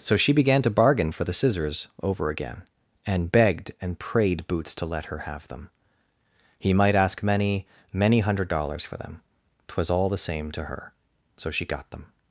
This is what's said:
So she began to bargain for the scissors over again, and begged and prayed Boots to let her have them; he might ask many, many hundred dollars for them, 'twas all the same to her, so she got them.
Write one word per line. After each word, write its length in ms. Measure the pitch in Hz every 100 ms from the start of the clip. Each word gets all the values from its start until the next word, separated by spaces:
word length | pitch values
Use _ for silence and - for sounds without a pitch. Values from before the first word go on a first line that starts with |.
So 160 | - 104
she 160 | -
began 300 | 147 131 135
to 80 | 123
bargain 400 | 104 120 131 80
for 140 | -
the 80 | 85
scissors 540 | 90 135 92 76 73 - -
over 300 | 95 95 78
again, 320 | 76 65 58 - _ _ _
and 260 | - 95 85
begged 400 | 117 110 82 - -
and 200 | 90 87
prayed 480 | - 117 101 85 -
Boots 260 | 87 78
to 100 | - 82
let 180 | 80
her 140 | - 78
have 280 | 76 73 -
them; 220 | 73 78 _ _ _ _ _ _ _ _ _
he 160 | 98
might 220 | 95 101
ask 260 | 101 95 -
many, 460 | 104 101 101 98 - _ _
many 280 | 95 104 117
hundred 260 | 104 98 90
dollars 360 | 80 73 76
for 140 | - -
them, 240 | - 82 _ _ _ _ -
'twas 240 | - 85
all 180 | 87 95
the 80 | 98
same 340 | - 80 78
to 100 | 78
her, 300 | 73 - - _ _ _ _ -
so 140 | -
she 140 | -
got 260 | 85 73 -
them. 200 | 78 78 _ _